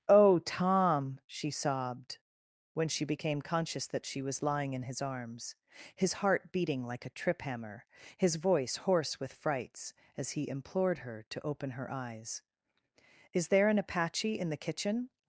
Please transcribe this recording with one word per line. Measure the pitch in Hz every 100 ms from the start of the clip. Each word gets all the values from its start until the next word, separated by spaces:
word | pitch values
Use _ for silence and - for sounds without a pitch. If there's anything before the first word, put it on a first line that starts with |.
| -
"Oh, | 202 202 175
Tom!" | - - 185 190 185 147 135 135 _
she | - 151
sobbed, | - 151 135 127 123 127 - _ _ _ _ _
when | 156 160
she | -
became | 147 151 160 147
conscious | - 165 160 139 -
that | 139
she | - 139
was | 135 131
lying | 147 147 139
in | 131
his | 123 127
arms, | 139 127 117 117 - - _ - -
his | - 190
heart | - 202 185 -
beating | 185 165 135
like | 120 123
a | 127
trip | - - 170
hammer, | 143 120 110 113 - - - -
his | 185 160
voice | 180 165 123 -
hoarse | - 180 143 -
with | 135
frights | - 160 135 107 - - _ _ -
as | 139
he | 156 135
implored | 135 - 185 185 156
her | 123 110 -
to | -
open | 151 143 139
her | 123 127
eyes; | 135 123 113 110 - _ _ _ _ _ _ _ - _
"is | 180 170
there | 196 208
an | 214
Apache | - 185 165 - 220 220
in | 170
the | 147
kitchen?" | - 156 202 226 254 _